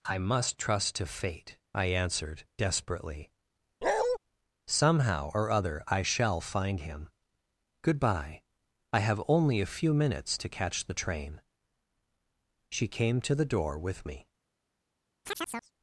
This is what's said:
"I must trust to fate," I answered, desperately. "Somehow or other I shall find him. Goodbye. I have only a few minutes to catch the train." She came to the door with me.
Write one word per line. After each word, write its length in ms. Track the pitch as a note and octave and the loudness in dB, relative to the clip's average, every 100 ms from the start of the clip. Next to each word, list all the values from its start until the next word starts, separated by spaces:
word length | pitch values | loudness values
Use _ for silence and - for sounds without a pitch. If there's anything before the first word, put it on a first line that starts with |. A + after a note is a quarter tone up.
"I 120 | - F#2+ | -2 -2
must 400 | F#2 B2 B2 - | 0 0 0 -2
trust 380 | - G#2 - | 0 2 0
to 100 | - | -2
fate," 540 | F#2 - G2 E2+ - - _ | -6 -4 -4 -6 -16 -20 _
I 120 | - | -2
answered, 600 | F#2 F2+ F2+ - D2+ D#2+ - - | 0 2 0 -2 -4 -10 -14 -4
desperately. 760 | G2 - - F2 D#2+ D2 - _ _ _ _ _ A#3+ G#4+ B4 B4+ _ _ _ _ - | -2 -2 -2 -6 -4 -10 -12 _ _ _ _ _ 0 2 2 0 _ _ _ _ -4
"Somehow 680 | - D3 E3 A#2+ D#2+ D2 | 2 4 4 4 0 -2
or 160 | G#2 A2 | -2 2
other 320 | G#2+ F#2 D2 - | 2 2 -4 0
I 140 | F#2+ | 0
shall 380 | F#2 - A#2 E2+ | 2 2 2 0
find 400 | - G2+ F#2+ F#2+ | -2 -2 0 -2
him. 300 | D#2 D2+ D#2 _ _ _ _ _ _ _ | -4 -10 -12 _ _ _ _ _ _ _
Goodbye. 600 | D#3 D3 C3 F2 D2 D2+ _ _ _ _ _ | 0 2 2 2 -2 -12 _ _ _ _ _
I 80 | A#2 | 2
have 220 | A2 G#2 - | 2 2 4
only 320 | D#3+ D#3 A2 | 4 6 4
a 60 | G2 | 0
few 260 | - D#3+ | 0 2
minutes 460 | D3 D3 D2+ - - | 4 4 0 -4 -6
to 100 | - | -6
catch 380 | - F2+ - - | -2 -2 -2 -4
the 80 | |
train." 480 | F2 - D#2+ D2 D#2+ _ _ _ _ _ _ _ _ _ _ _ _ _ | -4 -2 -4 -6 -12 _ _ _ _ _ _ _ _ _ _ _ _ _
She 180 | - A2 | -4 -4
came 320 | - A#2 B2 | 0 2 2
to 120 | - | 0
the 100 | C#3+ | 0
door 340 | C#3+ G#2+ D2+ D2 | 2 2 0 -2
with 280 | F2+ F#2+ D2 | -4 -6 -8
me. 220 | C2+ - _ _ _ _ _ _ _ _ _ - - D#4+ A#3 _ _ | -12 -16 _ _ _ _ _ _ _ _ _ -10 -6 -6 -6 _ _